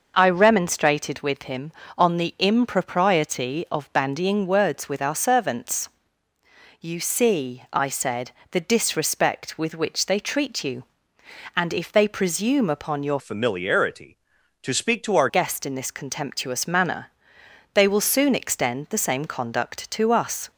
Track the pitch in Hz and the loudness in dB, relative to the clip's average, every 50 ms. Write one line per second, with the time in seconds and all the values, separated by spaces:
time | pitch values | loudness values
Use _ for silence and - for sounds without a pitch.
0 | _ _ - 185 185 185 180 175 208 220 226 208 175 170 - - - 151 147 147 | _ _ 2 4 4 4 6 8 6 8 8 6 2 0 -2 2 2 2 2 2
1 | - - 143 - - 143 135 - - - 131 127 139 160 - - - - - - | -2 -6 -8 -4 -2 -4 -4 -4 -6 -8 -8 -8 -8 -10 -14 -18 -20 -16 2 2
2 | 180 175 170 175 170 170 - - 185 196 220 240 247 - - 196 - - - 180 | 4 4 4 2 -2 -2 -2 0 2 2 4 2 2 2 0 -2 -2 0 0 2
3 | 180 208 190 160 147 - - - 127 123 135 160 175 _ - 151 139 _ _ 147 | 4 4 4 2 2 0 -4 -6 -4 -4 -4 -6 -4 _ -4 -6 -6 _ _ 0
4 | 135 139 139 156 180 190 202 208 196 175 190 202 208 170 143 - - - 143 135 | 0 0 -2 -2 0 0 0 0 0 2 2 2 2 2 -2 -4 -6 -8 -6 -4
5 | 139 139 156 - - 254 254 247 196 147 120 117 - - - - - - _ _ | -2 -4 -2 -2 0 2 2 2 2 0 -4 -4 -6 -6 -6 -6 -6 -8 _ _
6 | _ _ _ _ _ _ _ _ _ _ _ - - - - _ - 165 170 170 | _ _ _ _ _ _ _ _ _ _ _ -20 -20 -20 -20 _ -10 -8 -8 -6
7 | - - - - 240 233 202 156 131 127 123 127 - _ - 143 139 139 - - | -4 -4 0 2 2 4 2 2 -2 -6 -8 -12 -16 _ -2 -2 -2 -2 -2 -2
8 | - 139 120 123 127 - _ _ - _ - 180 165 - 233 220 - - - 160 | -2 -2 -2 -4 -6 -8 _ _ -20 _ -4 -4 0 2 0 2 2 0 0 0
9 | 151 - - _ 170 151 - - - - - - 160 160 165 160 160 - - - | -2 -2 0 _ 2 2 2 -2 -12 -14 -6 -6 -6 -6 -2 -4 -4 -2 -2 -4
10 | - - 190 208 - - - 285 294 247 - - - 139 123 123 - _ _ _ | 0 0 0 -2 -2 -2 -2 -2 -2 -2 -4 -4 -4 -4 -6 -6 -12 _ _ _
11 | _ _ _ _ _ - - - - - _ 180 175 165 170 180 165 - - 214 | _ _ _ _ _ -20 -20 -18 -18 -4 _ -2 -2 0 -4 -4 -6 2 2 4
12 | 208 208 - - 202 180 160 - 202 233 277 294 233 165 147 - - - 151 143 | 4 4 0 -2 -2 -2 0 -2 0 2 2 2 2 2 0 -4 -4 -6 -4 -4
13 | 143 143 147 139 - - 104 104 120 120 98 90 90 98 151 202 139 87 - - | -2 -2 -2 -2 -4 -8 -4 0 0 0 0 0 -2 0 2 2 0 0 -4 -10
14 | 71 67 _ _ _ _ _ _ _ _ _ _ - - 131 - - - 233 214 | -20 -20 _ _ _ _ _ _ _ _ _ _ -6 -4 -4 -2 0 0 -2 -2
15 | - - 196 165 139 120 - 185 170 - - - - 147 131 131 139 - _ - | -2 2 2 4 4 4 2 0 0 0 -6 -8 -6 -6 -6 -6 -8 -8 _ -10
16 | 151 131 - - 147 139 - - - 131 123 - - - 170 180 185 156 113 90 | -10 -10 -6 -6 -6 -6 -6 -8 -6 -6 -6 -6 -4 -2 0 0 0 0 -2 -6
17 | 85 - _ _ _ _ _ - - - - - _ _ _ 214 202 196 196 214 | -8 -16 _ _ _ _ _ -20 -20 -20 -20 -20 _ _ _ 4 4 6 4 2
18 | - - - 269 285 285 226 - - - - - 143 123 120 135 151 _ - - | 2 2 2 4 4 4 2 0 0 -4 -2 -2 0 -2 -2 -4 -8 _ -4 -2
19 | - - 131 135 151 - - - 123 117 117 123 120 - - - - - - - | 0 0 -2 -2 -4 -6 -6 -6 -6 -2 -2 -2 -2 -2 -6 -14 -10 -8 -2 0
20 | 220 220 240 208 143 - - - - - _ | 2 2 2 2 0 -2 -6 -8 -10 -12 _